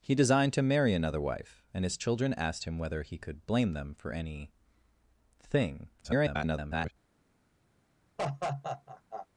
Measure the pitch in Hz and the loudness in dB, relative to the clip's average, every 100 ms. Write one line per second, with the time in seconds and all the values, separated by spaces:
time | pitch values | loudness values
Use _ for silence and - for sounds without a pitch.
0 | - 135 123 135 139 139 135 143 131 90 | 2 4 6 6 6 2 4 4 4 4
1 | 80 73 71 60 - - _ 92 90 - | 2 0 -2 -4 -8 -18 _ -2 -2 0
2 | - 117 135 - 80 80 - 82 80 78 | 0 0 0 0 -2 -4 -6 -4 -4 -4
3 | 73 82 - 76 - 117 113 73 71 73 | -6 -10 -10 -10 -2 2 2 -2 -6 -10
4 | - 82 80 73 71 _ _ _ _ _ | -8 -6 -6 -8 -12 _ _ _ _ _
5 | _ _ _ _ - 147 92 69 - _ | _ _ _ _ -2 0 0 -4 -14 _
6 | - - 147 73 78 76 73 80 80 _ | -2 0 2 0 -2 -2 -2 -4 -4 _
7 | _ _ _ _ _ _ _ _ _ _ | _ _ _ _ _ _ _ _ _ _
8 | _ - 165 139 170 139 147 127 - 123 | _ -4 -4 -2 -2 -2 -6 -8 -12 -20
9 | _ 107 95 | _ -14 -12